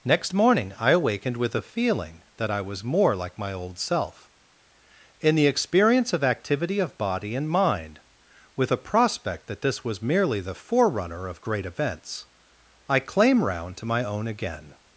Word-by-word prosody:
Next 185 Hz, -, +2 dB
morning 205 Hz, -, +4 dB
I 120 Hz, +5 st, +5 dB
awakened 125 Hz, -, +1 dB
with 120 Hz, 0 st, -2 dB
a -, -, 0 dB
feeling 210 Hz, -, -3 dB
that 110 Hz, -1 st, -2 dB
I 100 Hz, -1 st, -1 dB
was 100 Hz, 0 st, -8 dB
more 160 Hz, -, +3 dB
like 90 Hz, +2 st, -8 dB
my 100 Hz, -2 st, -5 dB
old 90 Hz, -1 st, -9 dB
self. 95 Hz, +1 st, -3 dB, 0.9 s
In 155 Hz, 0 st, +4 dB
the 150 Hz, -2 st, +5 dB
experience 215 Hz, -, +4 dB
of 155 Hz, -5 st, +1 dB
activity 145 Hz, -, 0 dB
of 185 Hz, -, -2 dB
body 105 Hz, +3 st, -3 dB
and 150 Hz, +4 st, -3 dB
mind, 100 Hz, -, 0 dB, 0.6 s
with -, -, 0 dB
a -, -, +3 dB
prospect -, -, 0 dB
that -, -, -9 dB
this 135 Hz, -1 st, -2 dB
was 110 Hz, -3 st, -5 dB
merely 160 Hz, -, +1 dB
the 95 Hz, 0 st, -8 dB
forerunner 100 Hz, -, 0 dB
of 90 Hz, -2 st, -11 dB
great 105 Hz, -3 st, -4 dB
events, 90 Hz, -, -5 dB, 0.6 s
I 135 Hz, -1 st, +4 dB
claim 220 Hz, -, +4 dB
round 90 Hz, -, -4 dB
to 115 Hz, -, -10 dB
my 115 Hz, +2 st, 0 dB
own 105 Hz, 0 st, -4 dB
again. 75 Hz, -9 st, -8 dB
115 Hz, 170 wpm, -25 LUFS, -, 0.9 s, I